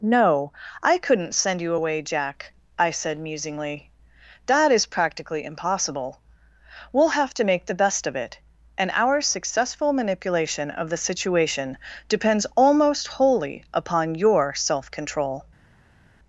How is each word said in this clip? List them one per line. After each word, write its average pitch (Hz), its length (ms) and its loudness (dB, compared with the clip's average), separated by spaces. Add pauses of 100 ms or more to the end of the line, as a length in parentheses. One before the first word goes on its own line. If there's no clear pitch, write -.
"No, 196 480 4 (300)
I 330 160 4
couldn't 208 380 0
send 185 260 -2
you 170 140 -2
away, 160 280 -2
Jack," 143 520 -6 (240)
I 170 120 2
said, 156 280 -6
musingly; 151 720 -8 (560)
"that 294 260 4
is 220 140 4
practically 156 580 -4
impossible. 147 800 -6 (720)
We'll 311 160 6
have 277 240 0
to 240 100 0
make 185 220 0
the 208 80 -4
best 196 320 0
of 135 100 -4
it, 120 220 -6 (400)
and 185 160 -2
our 262 280 2
successful 254 720 -2
manipulation 180 760 -2
of 160 220 -6
the 170 60 -2
situation 160 840 -2 (280)
depends 214 380 2 (100)
almost 294 520 4
wholly 226 560 0 (100)
upon 160 400 0
your 160 400 4
self - 380 -2
control. 143 540 -6 (840)